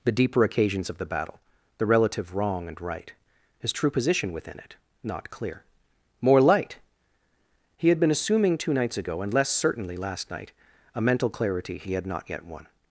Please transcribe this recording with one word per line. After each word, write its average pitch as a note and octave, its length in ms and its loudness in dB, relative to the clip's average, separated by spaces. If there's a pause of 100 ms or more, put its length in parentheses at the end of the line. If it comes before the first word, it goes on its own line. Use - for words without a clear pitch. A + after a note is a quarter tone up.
The A#2+ 80 2
deeper B2 320 4
occasions G2+ 460 0
of E2 80 -10
the - 80 -6
battle, - 360 -6 (360)
the A2+ 80 -2
relative G#2+ 480 2
wrong F#2+ 340 -2
and D#2+ 140 -12
right, E2+ 320 -10 (460)
his A2+ 120 -4
true C#3+ 200 0
position B2 420 -2
within - 240 -10
it, - 180 -20 (280)
not G2 260 -8
clear. - 340 -10 (600)
More C3+ 180 8
light! E3+ 380 4 (960)
He E3 120 2
had E3+ 100 4
been E3 100 4
assuming F#3+ 480 2
two D#3 160 -2
nights B2 240 0
ago, F2 240 -4
and G2+ 100 -4
less C3+ 180 2
certainly G2+ 480 -2
last F#2 340 -8
night, - 220 -12 (420)
a A#2 60 -2
mental B2 280 2
clarity F#2 480 -4
he F#2+ 160 -6
had F#2 140 -4
not F#2 200 -6
yet D#2 160 -10
won. D#2 240 -14 (240)